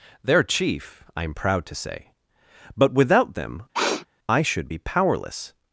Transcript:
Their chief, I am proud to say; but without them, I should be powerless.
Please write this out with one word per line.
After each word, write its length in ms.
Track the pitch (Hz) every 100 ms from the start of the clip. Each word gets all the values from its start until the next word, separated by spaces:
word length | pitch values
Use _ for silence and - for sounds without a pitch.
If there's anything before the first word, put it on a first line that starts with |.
| - _
Their 200 | 107 170
chief, 600 | - - 180 73 - - -
I 80 | -
am 120 | 82
proud 320 | 76 95 95 -
to 80 |
say; 380 | - - 82 - _ _ _ _ _ -
but 180 | - 135
without 420 | 131 131 208 -
them, 280 | - 60 78 - - - - - _ -
I 140 | 123
should 280 | 160 - 69
be 120 | 80
powerless. 720 | - 180 190 85 50 - - _ _